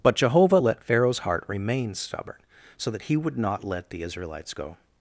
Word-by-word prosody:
But 125 - +6
Jehovah 180 +9 +6
let 115 -11 +2
Pharaoh's 125 +1 +3
heart 85 -1 -2
remain 105 +2 -3
stubborn, - - -8 0.4
so - - -4
that - - -9
he 150 - 0
would 155 -2 -3
not 105 -3 -2
let 90 -2 -7
the 85 -2 -9
Israelites 85 -2 -9
go. - - -10
110 Hz, 190 wpm, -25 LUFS, 90-130 Hz, 0.4 s, But